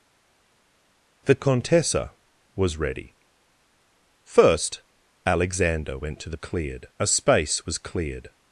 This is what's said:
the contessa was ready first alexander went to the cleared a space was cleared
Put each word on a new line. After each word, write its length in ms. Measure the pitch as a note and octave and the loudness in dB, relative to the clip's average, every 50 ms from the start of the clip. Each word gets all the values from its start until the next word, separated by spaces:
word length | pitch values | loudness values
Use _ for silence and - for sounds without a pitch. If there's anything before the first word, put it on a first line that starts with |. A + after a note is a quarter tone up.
| _ _ _ _ _ _ _ _ _ _ _ _ _ _ _ _ _ _ _ _ _ _ _ _ _ | _ _ _ _ _ _ _ _ _ _ _ _ _ _ _ _ _ _ _ _ _ _ _ _ _
the 80 | - C3+ | 2 2
contessa 760 | - - C#3+ C3 B2 - - E3+ E3+ D3 - - D#2 A#1+ - - _ _ _ _ _ _ _ _ | 2 4 0 0 0 2 2 2 2 2 2 -2 -2 -4 -6 -14 _ _ _ _ _ _ _ _
was 220 | G2 F#2+ F2+ D#2 | -2 0 0 0
ready 400 | D#2 D#2 C2+ C2 - - - _ _ _ _ _ _ _ _ _ _ _ _ _ _ _ _ _ _ _ _ _ _ _ | -2 -4 -4 -4 -8 -12 -16 _ _ _ _ _ _ _ _ _ _ _ _ _ _ _ _ _ _ _ _ _ _ _
first 580 | - - A#3+ G#3 A2+ E2 D#2 - - - - _ _ _ _ _ _ _ _ _ | 2 6 6 6 6 4 2 -2 -6 -8 -12 _ _ _ _ _ _ _ _ _
alexander 720 | F2+ F2+ E2+ F2+ F#2 F2+ F#2 F#2 E2+ E2 D#2+ D2 C#2+ C2+ | 0 2 2 0 -2 0 0 0 0 0 -2 -4 -6 -8
went 220 | C2 D2+ D#2 D2+ - | -8 -8 -10 -10 -10
to 100 | - D#2+ | -12 -12
the 80 | D#2+ | -12
cleared 500 | - - - - F2+ D#2 C#2 B1+ B1+ - - _ _ | -12 -10 -6 -6 -4 -4 -6 -8 -12 -16 -20 _ _
a 60 | G2 | -2
space 600 | - - - - - C3 G2 D2+ - - - - | 0 0 0 2 4 4 4 2 0 -4 -6 -6
was 120 | - E2 - | -8 -10 -8
cleared 500 | - - - F#2+ E2 C#2+ C2 B1 - - _ _ _ _ | -10 -8 -6 -6 -4 -4 -8 -10 -14 -18 _ _ _ _